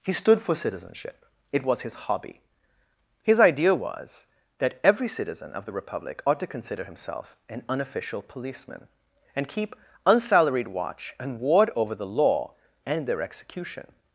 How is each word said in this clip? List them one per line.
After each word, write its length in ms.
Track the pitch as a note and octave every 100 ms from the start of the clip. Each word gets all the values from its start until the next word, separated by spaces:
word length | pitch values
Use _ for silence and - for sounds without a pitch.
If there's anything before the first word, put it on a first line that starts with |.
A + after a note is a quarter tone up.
He 80 | -
stood 300 | F3 - A3
for 140 | -
citizenship 680 | D#3+ A#2 F#2 F2+ - - - _ _ _
it 120 | C#3
was 180 | C3 A#2+
his 140 | A#2
hobby. 460 | - - G2+ - - _ _ _ _ _ _ _ _
His 160 | - A3
idea 360 | G3+ C#3 E3+
was 500 | D#3+ F2+ - - - - _ _ _
that 200 | B2+ -
every 240 | F3 G#3 B3
citizen 440 | - F#2 E2 D2+
of 120 | -
the 60 | G2+
republic 520 | G2 - F2 C#2 D2+
ought 140 | - D3
to 80 | F3+
consider 380 | B2+ - F#2
himself 520 | F#2+ E2+ - - - _ -
an 140 | A2+ A2+
unofficial 540 | C3 C3+ - - G#2
policeman, 680 | - C3+ B2+ C3+ - - - _ _ _ _
and 140 | - C#3
keep 280 | - G#3+ - _ _ -
unsalaried 640 | A#3 A#3 F#3+ D#3 C3 G2+
watch 460 | F#2 F2 - - -
and 200 | C#3 A#2
ward 300 | C3 F3 G#3+ -
over 180 | G#2+
the 120 | G#2 G2
law 460 | A2+ C#3+ D#2 A#1+ _ _ _ -
and 200 | D#3+ B2+
their 160 | F#2
execution. 640 | F2+ - - F3+ F3 - - _ _